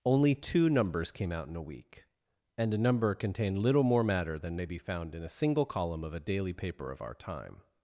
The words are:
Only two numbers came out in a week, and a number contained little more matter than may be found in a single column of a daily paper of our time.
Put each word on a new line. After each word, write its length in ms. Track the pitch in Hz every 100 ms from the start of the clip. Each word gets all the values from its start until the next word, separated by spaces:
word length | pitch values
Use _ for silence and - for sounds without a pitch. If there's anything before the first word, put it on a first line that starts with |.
Only 300 | 123 135 147
two 340 | 139 - 170 165
numbers 440 | 139 98 82 85
came 200 | - 92
out 160 | 85 73
in 80 |
a 60 | 82
week, 440 | 76 76 - - _ _ _ _ _ -
and 160 | 113
a 40 | 107
number 360 | 120 123 110
contained 460 | 98 104 92 101 98
little 240 | 117 143
more 200 | 131 120
matter 360 | 113 92 82 80
than 160 | 85
may 100 | 85
be 140 | 85 85
found 360 | - 87 82
in 80 | 82
a 60 | 85
single 380 | - 151 147 139
column 380 | 101 85 80
of 100 | 80
a 60 | 82
daily 340 | 76 98 95
paper 360 | 85 92 - 65
of 120 | 67
our 120 | 58
time. 460 | - - 76 50 50 _ _